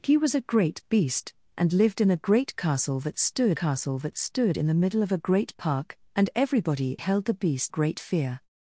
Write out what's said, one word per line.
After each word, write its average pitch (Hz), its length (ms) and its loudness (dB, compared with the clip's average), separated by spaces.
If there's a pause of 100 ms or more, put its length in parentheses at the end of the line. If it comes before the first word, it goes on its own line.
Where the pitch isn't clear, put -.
He 294 140 4
was 302 160 2
a 277 80 0
Great 214 480 0
Beast, 175 460 0 (200)
and 175 160 2
lived 208 300 2
in 196 80 6
a 180 80 2
Great 220 380 0
Castle 139 460 -2
that 151 180 -6
stood 233 400 0
Castle 139 460 -2
that 147 180 -8
stood 226 400 -2
in 151 100 0
the 156 60 2
middle 185 280 2
of 196 120 0
a 185 40 0
Great 185 380 0
Park, 143 420 -4 (160)
and 196 220 2
everybody 160 640 0
held 196 280 -2
the 226 100 -2
Beast 156 400 -2
great 156 320 -2
fear. 135 420 -4 (220)